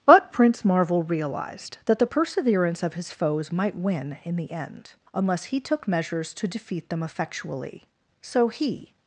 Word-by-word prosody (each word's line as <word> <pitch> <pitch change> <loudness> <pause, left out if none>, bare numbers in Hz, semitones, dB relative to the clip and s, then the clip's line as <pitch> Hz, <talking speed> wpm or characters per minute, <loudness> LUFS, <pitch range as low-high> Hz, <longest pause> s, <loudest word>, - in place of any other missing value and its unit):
But 370 +5 +11
Prince 240 -1 +5
Marvel 180 -2 +4
realized 155 -4 -5
that 225 -1 +4
the 245 - +5
perseverance 230 - +1
of 165 -2 -1
his 175 0 -8
foes 155 0 -2
might 190 +3 0
win 160 -7 -3
in 170 +1 -4
the 165 -2 -5
end, 220 +7 -10 0.2
unless 185 -2 0
he 270 - -2
took 305 -3 -3
measures 165 -2 -2
to 215 - -3
defeat 195 -5 -7
them 170 -2 -3
effectually. 160 - -7 0.3
So 240 -2 +3
he 275 +6 -4
180 Hz, 165 wpm, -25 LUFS, 170-230 Hz, 0.3 s, But